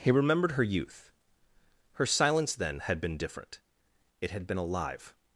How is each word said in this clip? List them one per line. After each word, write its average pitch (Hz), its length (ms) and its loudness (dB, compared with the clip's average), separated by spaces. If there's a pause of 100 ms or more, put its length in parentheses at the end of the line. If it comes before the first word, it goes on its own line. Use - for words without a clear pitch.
He - 80 4
remembered 151 440 4
her 127 100 2
youth. - 480 -4 (800)
Her 131 140 -2
silence 151 480 2
then 76 240 -4
had 87 200 -2
been 82 180 -4
different. - 420 -8 (600)
It 90 120 -4
had 95 160 -6
been 95 100 -2
alive. 85 560 -4 (220)